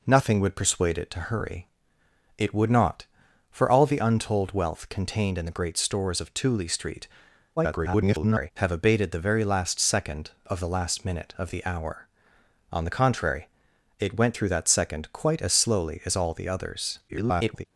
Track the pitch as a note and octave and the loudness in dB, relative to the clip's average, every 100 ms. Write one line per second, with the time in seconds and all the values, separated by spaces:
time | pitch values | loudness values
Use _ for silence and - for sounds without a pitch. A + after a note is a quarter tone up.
0 | - C3+ - G#2 G2 - G2 - F2 E2 | 6 4 6 2 2 0 -2 2 0 0
1 | - F2 E2+ A2 - F2 - _ _ _ | -6 -8 -6 -6 -6 -8 -14 _ _ _
2 | _ _ _ - G#2 G#2 A2 B2 F#2 - | _ _ _ -2 -2 2 4 4 4 -2
3 | - _ _ _ _ - C3 B2+ C#3+ D3 | -18 _ _ _ _ -2 4 6 6 4
4 | A2+ A2 - G#2+ F#2+ G2+ E2+ D#2+ - - | 2 2 2 0 0 0 -2 -4 -8 -6
5 | F2+ G#2+ G2+ F2 E2 E2 E2+ - - G#2 | -4 -2 -2 -2 -6 -4 -4 -2 -2 -2
6 | F#2+ E2+ E2 - C3+ A2+ E2 - D#2+ - | -2 -4 -6 -2 0 0 -2 -6 -6 -10
7 | - - _ _ _ - E3 E2+ E2 G#2 | -16 -20 _ _ _ -2 -2 0 0 2
8 | G2 F2+ G#2 A2 D2 - F#2+ E2+ A2 A2 | 2 2 2 0 -2 -2 -2 2 2 4
9 | F#2 E2+ F#2+ A2 G#2 F#2+ F2 - - G#2+ | 0 -2 0 0 2 0 -2 -2 0 0
10 | - D2+ D#2 _ - E2+ F2 F#2 E2+ - | -2 -10 -10 _ -8 -4 -2 -2 -2 -4
11 | F#2+ E2+ - - F2+ F2+ F#2 F2 D#2 - | -4 -6 -8 -8 -6 -6 -4 -4 -6 -10
12 | - _ _ _ _ _ _ E2+ E2 - | -16 _ _ _ _ _ _ -4 -2 2
13 | C3 A#2 E2 C2+ - _ _ _ _ _ | 2 2 -2 -2 -8 _ _ _ _ _
14 | G2+ G#2+ A#2+ - G2+ F2 - - E2+ D#2 | -4 2 2 2 0 0 2 2 0 -4
15 | D#2 - D#3 E3 F#2 - - G#2 E2 D#2 | -10 -4 -2 -2 0 2 2 0 0 -6
16 | F2+ F#2+ E2+ E2 F2+ F#2 - - - - | -4 -2 -2 -4 -6 -6 -6 -8 -8 -10
17 | _ - A2+ B2 A2+ - - | _ -4 0 2 0 -4 -14